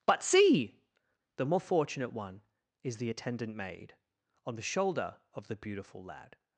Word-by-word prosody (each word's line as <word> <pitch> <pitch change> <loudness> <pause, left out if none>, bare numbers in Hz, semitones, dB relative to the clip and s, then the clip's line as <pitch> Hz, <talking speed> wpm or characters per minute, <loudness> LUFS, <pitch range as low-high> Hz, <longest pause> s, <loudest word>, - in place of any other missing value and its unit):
But - - +4
see! 385 +1 +6 0.5
The - - -1
more 185 - +3
fortunate 150 -9 -1
one 100 -3 -10 0.4
is 125 -5 -6
the 120 +1 -4
attendant 115 -1 -6
maid, 95 -3 -11 0.5
on 125 - -7
the 115 - -11
shoulder 190 - -1 0.2
of 105 - -13
the 110 - -7
beautiful 100 -2 -11
lad. 95 - -16
115 Hz, 155 wpm, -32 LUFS, 105-150 Hz, 0.5 s, see